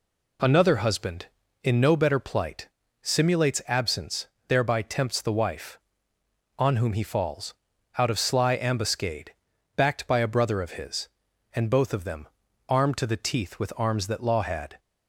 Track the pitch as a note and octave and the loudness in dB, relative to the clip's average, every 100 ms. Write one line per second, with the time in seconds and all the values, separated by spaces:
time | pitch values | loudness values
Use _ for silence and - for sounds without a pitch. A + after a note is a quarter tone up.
0 | _ _ _ _ C3 D3+ F#3 B2 A2+ G2+ | _ _ _ _ 4 6 6 4 2 0
1 | G2 F2 - _ _ _ C3+ A#2+ C3+ D#3+ | -6 -8 -14 _ _ _ 0 4 4 4
2 | D3+ C#3 - A2 D#2+ - - _ _ _ | 2 0 -2 -4 -4 -8 -20 _ _ _
3 | - - D#3+ F3 D3+ - - B2 A#2+ - | -4 0 2 4 2 0 -2 -2 0 -4
4 | D#2 - - _ _ B2+ A#2 A2+ A2 - | -6 -10 -10 _ _ 2 2 -2 -2 -4
5 | B2+ - - G#2+ G#2+ D#2 - - _ _ | -2 -2 -2 0 0 -4 -14 -20 _ _
6 | _ _ _ _ _ - C3+ B2 A#2 G#2 | _ _ _ _ _ 0 2 2 0 0
7 | G#2 A2 E2+ D2+ - - _ _ _ - | -2 -2 -4 -6 -14 -16 _ _ _ -2
8 | B2 G#2+ - B2+ B2 B2+ B2 B2 G#2+ - | 0 0 0 2 2 0 -2 -2 -2 -2
9 | F#2+ D2+ - _ _ _ _ - C#3 - | -4 -6 -14 _ _ _ _ 0 0 0
10 | - B2 A#2 A#2 A#2 G2+ F2 - C2+ - | -2 0 2 0 0 0 -4 -10 -10 -10
11 | - _ _ _ _ - A2+ C3 C3 G#2+ | -10 _ _ _ _ -4 2 2 2 -2
12 | F2+ D#2 D2+ _ _ _ - C3 C#3 C3+ | -6 -10 -14 _ _ _ -2 2 2 0
13 | A#2 A2+ - C3 F#2 - G2+ - A2 A2 | -2 -2 -2 -4 -4 -6 -8 -2 -2 -2
14 | F#2+ A2 A#2 A2+ F#2 D#2+ D2 - _ _ | -4 -4 0 0 0 -6 -8 -16 _ _